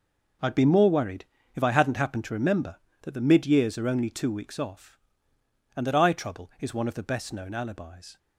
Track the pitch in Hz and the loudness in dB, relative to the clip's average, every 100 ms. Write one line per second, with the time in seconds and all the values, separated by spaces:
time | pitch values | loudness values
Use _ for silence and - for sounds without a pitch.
0 | _ _ _ _ 131 - 135 180 208 160 | _ _ _ _ -2 4 4 6 6 4
1 | 107 92 - _ _ - 127 120 151 127 | -2 -8 -16 _ _ -2 2 4 2 0
2 | 135 117 - 107 139 196 117 - _ _ | -2 -4 -6 -2 0 0 -2 -12 _ _
3 | - 131 127 160 139 147 117 117 117 127 | -14 -4 4 4 6 2 2 -2 -2 -2
4 | 117 - 131 104 104 - 120 95 - _ | -4 -4 -4 -4 -10 -10 -10 -10 -20 _
5 | _ _ _ _ _ _ _ - 127 143 | _ _ _ _ _ _ _ -6 0 2
6 | 175 165 110 92 90 _ 131 117 117 117 | 2 2 -8 -12 -18 _ -8 -4 -4 -6
7 | 101 123 - 104 92 113 120 92 82 87 | -6 -8 -6 -12 -10 -8 -10 -12 -16 -18
8 | - - _ | -20 -20 _